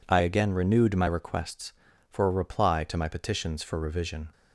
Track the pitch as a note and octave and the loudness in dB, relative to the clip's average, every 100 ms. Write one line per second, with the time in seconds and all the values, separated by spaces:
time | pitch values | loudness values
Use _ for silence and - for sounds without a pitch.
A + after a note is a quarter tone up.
0 | - F2+ F2 G2+ G#2 F#2 F#2 A2+ A2+ G2 | 2 2 4 2 0 0 4 4 4 4
1 | F2 E2+ - F2 - - - _ _ _ | 0 -2 -4 -6 -6 -12 -16 _ _ _
2 | _ - G2 F#2 F2 - G2 D#2+ D#2 F2 | _ 0 0 0 -2 2 2 2 -2 -4
3 | D#2+ F2 - G#2 - F#2+ - E2 D#2+ E2+ | -4 -6 -6 -6 -4 -8 -6 -6 -4 -4
4 | E2+ D#2 D#2+ _ _ | -6 -8 -12 _ _